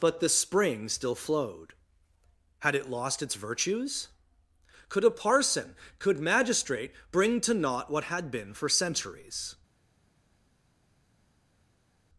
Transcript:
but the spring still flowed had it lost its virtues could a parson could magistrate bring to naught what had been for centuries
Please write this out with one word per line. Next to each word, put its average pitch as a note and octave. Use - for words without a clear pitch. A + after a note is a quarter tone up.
but E3
the E3
spring C#3+
still B2+
flowed A2+
had C#3+
it C3+
lost B2
its C#3
virtues F3
could G3
a A3
parson A3+
could F#3+
magistrate E3
bring A3
to A#3
naught C#3
what D3
had E3+
been G#2+
for C#3+
centuries -